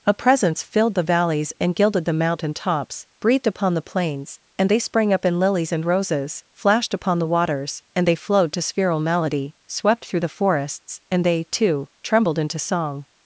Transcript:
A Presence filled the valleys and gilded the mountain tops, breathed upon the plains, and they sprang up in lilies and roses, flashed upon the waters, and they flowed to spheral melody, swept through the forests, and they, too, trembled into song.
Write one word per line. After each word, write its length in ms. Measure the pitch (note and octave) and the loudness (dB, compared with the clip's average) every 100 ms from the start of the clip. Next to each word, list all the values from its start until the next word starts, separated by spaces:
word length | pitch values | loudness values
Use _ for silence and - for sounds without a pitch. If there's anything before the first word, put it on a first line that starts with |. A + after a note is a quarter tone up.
A 120 | - | 0
Presence 480 | G3+ B3 C4+ F3 D#3+ | 2 2 4 2 0
filled 320 | - G#3+ A3+ | -4 0 0
the 80 | F#3+ | 0
valleys 500 | D#3+ E3+ E3+ D3+ D3+ - | 0 0 2 0 -4 -2
and 160 | F3 | -2
gilded 300 | F3 G#3 F#3+ | 2 2 2
the 80 | D#3+ | 0
mountain 420 | D#3 E3 E3+ D3+ | 0 0 -2 -4
tops, 500 | D3+ F#3+ D#3 C3+ - - _ | -4 -2 -2 -4 -12 -16 _
breathed 260 | G#3+ C4 | 0 2
upon 300 | A3+ - G3 | 0 -2 -2
the 80 | E3+ | -2
plains, 560 | - F#3 F3 C#3 C#3 - _ - | -2 -4 -2 -4 -10 -16 _ -2
and 100 | F#3+ | 2
they 120 | A3+ | 2
sprang 340 | - A#3 G#3+ | 0 0 2
up 120 | F#3+ | 2
in 140 | F3+ F3 | 2 2
lilies 320 | F#3+ F#3+ E3 | 2 0 -2
and 140 | E3 | -2
roses, 580 | E3 F#3 G3 D3 C#3+ - _ | 0 0 0 -4 -4 -10 _
flashed 420 | _ G3+ A3 A#3 | _ 2 2 0
upon 240 | F#3 - F3 | -4 0 0
the 80 | D#3+ | 2
waters, 560 | E3+ E3+ C#3 C#3+ - _ | 0 0 -2 -6 -12 _
and 120 | - F3 | 0 2
they 80 | |
flowed 360 | E3 - G3+ E3 | 0 2 2 2
to 100 | F3+ | -2
spheral 360 | - - F#3 D#3+ | -4 0 0 0
melody, 560 | D#3 F3 D3+ D3 C#3 _ _ | 0 0 0 -2 -4 _ _
swept 360 | - G3+ A3+ | -2 0 0
through 160 | - F3 | -2 -4
the 140 | E3 | -4
forests, 680 | - G3 D#3 C#3+ - - - _ | 0 0 0 -2 -10 -14 -18 _
and 120 | F3+ | 0
they, 200 | F3 E3 | 2 0
too, 440 | E3 - G#3 C#3+ C#3+ _ | -2 0 2 2 -4 _
trembled 380 | - A3 G3 E3+ | 0 2 2 0
into 180 | D3+ D#3 | -2 -4
song. 480 | - F3+ D#3 C#3 C#3+ _ | -4 -2 -2 -6 -12 _